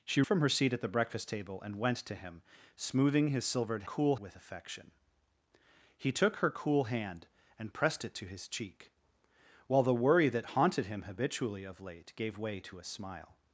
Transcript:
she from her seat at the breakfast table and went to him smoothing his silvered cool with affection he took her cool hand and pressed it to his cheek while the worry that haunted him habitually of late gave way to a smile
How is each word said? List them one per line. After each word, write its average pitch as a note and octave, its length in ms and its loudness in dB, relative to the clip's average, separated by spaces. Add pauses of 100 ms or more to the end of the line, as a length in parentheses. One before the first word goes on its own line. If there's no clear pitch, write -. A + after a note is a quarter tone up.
she - 160 2
from F3+ 200 4
her D3 80 6
seat B2+ 260 4
at A#2 80 -4
the A#2 60 -4
breakfast A2+ 400 -2
table G2+ 340 -6
and G#2 140 -8
went A#2+ 220 2
to - 160 -10
him F2 280 -12 (340)
smoothing C#3+ 520 2
his C3 180 -2
silvered A2 380 -2
cool C#3+ 360 0
with G2 160 -14
affection - 560 -14 (1040)
he C3+ 140 0
took G3+ 260 2
her D#3+ 140 2
cool C#3+ 340 2
hand G#2+ 420 -4 (320)
and A2 140 -8
pressed - 320 0
it - 100 -10
to G2+ 120 -10
his F#2 220 -12
cheek - 420 -12 (760)
while C3 160 6
the B2 120 4
worry C#3+ 340 6
that A2+ 220 -2
haunted C#3+ 360 2
him G2+ 160 -6
habitually G2+ 600 -4
of F#2+ 160 -12
late E2+ 340 -14
gave A2 240 -4
way G#2+ 220 -4
to F#2 180 -16
a F2 60 -16
smile F#2 520 -12 (160)